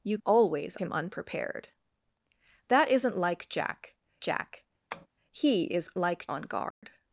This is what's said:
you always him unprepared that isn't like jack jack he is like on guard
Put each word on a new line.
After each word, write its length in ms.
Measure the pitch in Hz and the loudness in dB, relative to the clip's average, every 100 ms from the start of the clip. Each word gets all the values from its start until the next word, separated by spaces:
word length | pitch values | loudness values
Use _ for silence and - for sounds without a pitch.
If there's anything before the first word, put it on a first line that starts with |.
you 140 | 196 208 | -4 -2
always 520 | - 220 202 151 - - | 4 6 6 2 -4 -6
him 160 | 185 | -4
unprepared 760 | 147 170 - - - - - - _ _ _ _ _ _ _ _ _ _ | -4 -4 -8 -8 -6 -6 -8 -12 _ _ _ _ _ _ _ _ _ _
that 200 | 254 - | 4 6
isn't 300 | 262 254 - | 4 2 0
like 300 | 175 175 - | -2 -2 -6
jack 460 | 165 - - - _ _ _ | -4 -4 -8 -18 _ _ _
jack 440 | - - - - _ _ _ - - _ _ | -4 -4 -6 -14 _ _ _ -16 -16 _ _
he 340 | - 302 214 | 0 2 4
is 260 | - 175 156 - | 2 -2 -2 -2
like 300 | 175 175 - | -2 -2 -6
on 160 | 143 | -8
guard 480 | - 101 - _ - _ _ | -6 -6 -6 _ -20 _ _